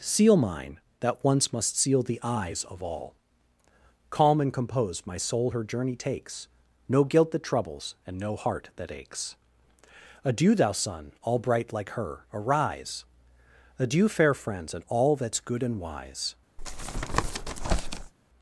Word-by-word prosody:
Seal 215 0 +8
mine, 80 - -1 0.2
that 120 0 -1
once 140 -1 +4
must 110 -5 +1
seal 135 -1 +5
the 120 -1 -4
eyes 120 -8 -2
of - - -16
all. - - -8 1.0
Calm 150 -1 +6
and 135 -2 +1
composed 115 -8 -2
my 95 -4 -9
soul 120 +7 0
her 120 -1 -3
journey 120 +3 -3
takes; - - -6 0.4
No 135 +4 +6
guilt 160 +4 +4
that 165 -2 -2
troubles, 85 - -3
and 90 0 -9
no 105 +1 -4
heart - - -4
that - - -10
aches. - - -7 0.9
Adieu, 155 - +5
thou 105 - +3
sun! 75 -5 -3
all 120 +2 +1
bright, 115 -1 0
like 105 -3 -6
her, - - -7
arise! 65 +1 -1 0.7
Adieu, 165 - +4
fair 155 -7 +5
friends, 90 -10 -8
and 85 0 -9
all 130 +5 +4
that's 115 -5 -2
good 120 +1 -4
and 120 -5 -2
wise!" 70 -6 -6
120 Hz, 145 wpm, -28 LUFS, 95-135 Hz, 1.0 s, Seal